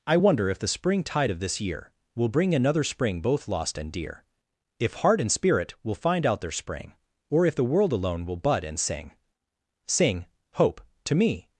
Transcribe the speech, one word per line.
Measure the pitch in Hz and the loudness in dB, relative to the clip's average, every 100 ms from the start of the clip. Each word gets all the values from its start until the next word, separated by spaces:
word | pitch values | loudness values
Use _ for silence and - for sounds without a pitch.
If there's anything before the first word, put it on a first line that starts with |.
| - | 2
I | 170 | 4
wonder | 196 139 95 | 6 4 0
if | 95 | 0
the | 101 | -4
spring | - 175 196 | -2 0 0
tide | 160 151 131 | -2 -2 -2
of | 87 | -2
this | 95 - | -4 -4
year | 101 80 - _ _ | -4 -6 -12 _ _
Will | - 117 | -2 0
bring | 127 185 | 2 2
another | 147 131 156 | 2 2 2
Spring | 139 - 120 87 | -2 -2 -2 0
both | 110 143 - | -2 -2 -2
lost | 92 82 - | -4 -4 -6
and | 78 | -8
dear; | 85 76 - _ _ _ _ _ _ | -6 -8 -10 _ _ _ _ _ _
If | 117 | -4
heart | - 170 214 | 2 2 2
and | 110 | 0
spirit | - 185 117 85 - | 0 2 2 0 -8
will | 113 104 | -8 -2
find | 165 180 | -2 0
out | 143 104 | 0 0
their | 82 | -4
Spring, | - - 76 - _ _ _ _ | -8 -8 -10 -12 _ _ _ _
Or | 151 175 | 2 2
if | |
the | - | 2
world | 123 170 202 | 0 2 2
alone | 110 92 85 85 | 0 0 -2 -4
will | 87 | -4
bud | 135 110 | 0 -2
and | 78 78 | -2 -6
sing: | - 76 76 _ _ _ _ _ _ _ - | -4 -6 -10 _ _ _ _ _ _ _ -6
Sing, | - 156 90 - _ _ | 2 2 0 -8 _ _
hope, | - 139 - - _ | 2 2 2 -20 _
to | - | -2
me! | 151 220 87 _ | 2 2 0 _